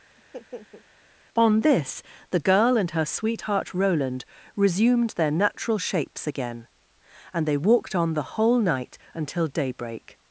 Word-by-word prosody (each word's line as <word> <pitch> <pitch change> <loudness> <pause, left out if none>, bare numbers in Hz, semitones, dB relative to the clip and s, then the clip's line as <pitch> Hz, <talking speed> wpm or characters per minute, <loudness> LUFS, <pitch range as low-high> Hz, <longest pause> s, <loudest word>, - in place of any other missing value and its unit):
On 220 -1 +5
this 245 - +1 0.3
the 180 -3 +1
girl 210 - +4
and 190 -7 0
her 160 -1 0
sweetheart 215 +1 -2
Roland 150 -10 0 0.3
resumed 220 +4 +3
their 155 -3 0
natural 205 +5 0
shapes 175 -5 -3
again, 120 -5 -6 0.6
and 165 -2 -1
they 145 -1 +1
walked 210 +4 +2
on 165 -2 +1
the 145 -3 -5
whole 230 +3 +3
night 160 - -1 0.2
until 165 +1 -3
daybreak. 125 -6 -6
175 Hz, 130 wpm, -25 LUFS, 150-220 Hz, 0.6 s, On